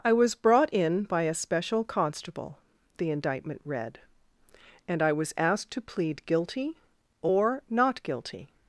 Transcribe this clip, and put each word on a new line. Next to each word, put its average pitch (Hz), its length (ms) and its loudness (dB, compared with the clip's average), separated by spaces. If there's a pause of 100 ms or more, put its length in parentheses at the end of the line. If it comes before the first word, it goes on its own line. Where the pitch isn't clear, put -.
I 226 100 4
was 233 200 4
brought 240 400 4
in 180 300 2
by 175 200 0
a 160 100 0
special 175 500 -2
constable, - 720 -6 (400)
the 165 140 -2
indictment 147 520 -6
read, 123 360 -8 (880)
and 170 140 0
I 156 100 4
was 156 240 -2
asked 175 360 0
to 247 100 -6
plead 156 420 -4
guilty, 262 520 -2 (440)
or 208 480 2
not 254 340 0
guilty. 123 480 -8 (180)